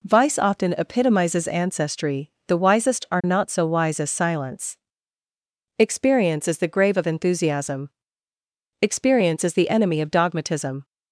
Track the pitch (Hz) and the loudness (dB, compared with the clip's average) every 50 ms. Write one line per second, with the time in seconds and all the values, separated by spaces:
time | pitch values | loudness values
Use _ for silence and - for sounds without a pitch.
0 | - 190 220 226 262 302 - - - 202 202 - 190 180 170 - - _ - 240 | 0 4 4 4 4 4 2 0 0 0 0 0 0 -2 0 -2 -4 _ -2 0
1 | 254 254 220 190 175 170 - 175 165 - 160 170 180 185 - - 151 147 - - | 2 4 4 4 2 2 0 -2 -2 -2 -4 -2 -2 -2 -2 -4 -4 -4 -4 -4
2 | - 147 139 135 147 _ _ _ _ - 180 170 185 190 202 226 220 262 247 - | -4 -4 -4 -4 -6 _ _ _ _ -2 0 2 4 4 4 4 2 0 -2 -2
3 | - _ 180 180 175 180 180 185 190 - - 185 170 160 165 165 165 160 156 - | -4 _ -2 -2 0 0 0 0 0 -2 -2 -2 0 0 0 0 0 0 -2 -4
4 | 151 143 - - 180 170 165 151 135 131 - - - - - _ _ _ _ _ | -4 -4 -2 -2 -2 -2 -2 -2 -4 -6 -8 -10 -10 -12 -12 _ _ _ _ _
5 | _ _ _ _ _ _ _ _ _ _ _ _ _ _ _ - 220 220 - - | _ _ _ _ _ _ _ _ _ _ _ _ _ _ _ 0 0 0 0 0
6 | - 262 269 254 202 170 160 151 - 180 165 - 180 160 - 190 196 202 196 190 | 2 2 4 4 2 2 0 -2 -2 -4 -2 -2 -2 -2 0 2 2 2 2 0
7 | 160 170 160 160 - 180 180 165 180 156 143 143 139 - 139 135 139 143 _ _ | -2 -2 -4 -2 0 -2 0 0 0 -2 -2 -2 -4 -6 -8 -8 -10 -12 _ _
8 | _ _ _ _ _ _ _ _ _ _ _ _ _ _ _ _ - 208 - - | _ _ _ _ _ _ _ _ _ _ _ _ _ _ _ _ -4 -2 -2 -2
9 | - 262 262 247 196 170 160 - - 175 - - 175 - - 220 208 185 160 156 | 2 2 4 4 4 2 0 0 -2 -2 0 0 0 2 2 2 2 2 0 -2
10 | 156 151 - 170 170 175 - 160 151 - 165 147 - 139 131 139 139 _ _ _ | -2 0 0 0 0 2 -2 -4 -4 -4 -4 -4 -4 -6 -8 -10 -12 _ _ _
11 | _ _ | _ _